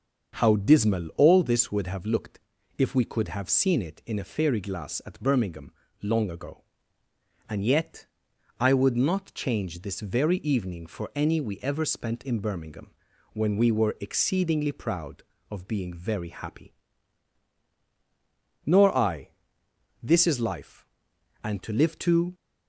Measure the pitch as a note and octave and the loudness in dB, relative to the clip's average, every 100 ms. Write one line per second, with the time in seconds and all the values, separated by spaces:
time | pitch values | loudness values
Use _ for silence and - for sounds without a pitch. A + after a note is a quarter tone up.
0 | _ _ _ - A#2 G#2 G2+ D3+ A2 F#2 | _ _ _ 0 2 4 6 6 6 0
1 | E2 - D3 F#3 A#2+ A#2 - G2+ F#2 F#2+ | -4 4 6 6 4 0 0 -2 -4 -6
2 | G2 A2+ - - _ _ _ - C3 C3 | -2 -2 -4 -20 _ _ _ -2 0 2
3 | A#2+ - F#2+ G2+ G2 - F#3+ D#3 E2+ - | 0 -2 -2 -4 -2 0 2 0 -2 -8
4 | - G#2 G2 - D#3 A2+ F#2+ F2+ D2+ - | -6 -6 -4 0 0 0 -2 -6 -6 -8
5 | - - B2 C#3 G2+ D2+ C2+ _ _ _ | -10 -4 0 2 0 -4 -14 _ _ _
6 | G2+ A2+ G#2 E2 D2+ C#2+ _ _ _ _ | -2 0 0 -6 -12 -14 _ _ _ _
7 | _ _ _ _ - G#2 G#2 C#3+ E3 - | _ _ _ _ -6 -2 2 0 -2 -16
8 | _ _ _ _ _ _ B2 C3+ C3 A#2+ | _ _ _ _ _ _ 2 4 4 2
9 | C#3 G3 - - - A2 F#2 E2+ G2+ - | 0 0 -6 -6 -2 -2 -2 -6 -8 -8
10 | G2+ A2+ D#3 F#3 D3+ C3 F#2 F2 E2 - | -4 0 0 0 0 -2 -2 -8 -12 -10
11 | G#2+ C#3+ D3+ D#3+ B2 G2 C3 C#3+ D3+ - | -8 -2 0 0 -2 -4 -4 -2 -4 -4
12 | - A#2+ C3+ A#2 G#2 F#2 D#2+ D#2 - _ | -4 -4 -2 -2 -2 -4 -8 -14 -18 _
13 | _ _ _ G#2+ G#2+ G#2 A#2 A2 A2 - | _ _ _ -2 0 2 2 4 0 -2
14 | G2+ - - F#3 E3 D#3 D3 - - F2+ | -6 -4 0 0 0 0 -2 -4 -6 -6
15 | D2+ - _ _ _ G2 F2+ G#2+ F2+ E2+ | -8 -14 _ _ _ -10 -4 -4 -4 -6
16 | F#2 G2+ F2 - E2 - - _ _ _ | -4 -4 -4 -10 -12 -12 -20 _ _ _
17 | _ _ _ _ _ _ _ _ _ _ | _ _ _ _ _ _ _ _ _ _
18 | _ _ _ _ _ _ - F#3 G3 B2+ | _ _ _ _ _ _ 2 6 6 4
19 | G#2 D#2+ - _ _ _ _ _ _ _ | 0 -2 -12 _ _ _ _ _ _ _
20 | A#2 E3 F3 B2+ A2+ D#2+ - - _ _ | 2 2 4 0 -2 -4 -12 -20 _ _
21 | _ _ _ _ A2 G2+ - A2 D#3 - | _ _ _ _ -6 -4 -2 0 0 0
22 | - E3+ F3 F3+ _ _ | 2 2 0 -8 _ _